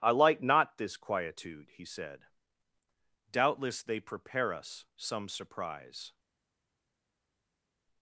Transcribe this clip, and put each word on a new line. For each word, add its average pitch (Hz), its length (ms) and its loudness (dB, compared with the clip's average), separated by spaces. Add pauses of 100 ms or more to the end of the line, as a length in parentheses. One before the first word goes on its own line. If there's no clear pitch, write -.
"I 113 60 6
like 151 320 6
not 143 380 4
this 107 180 -4
quietude," 82 760 -6
he 87 100 -14
said. 73 400 -10 (1040)
"Doubtless 127 520 2
they 113 160 -2
prepare 113 520 -4
us - 440 -10
some 104 340 -6
surprise." 78 840 -10 (1900)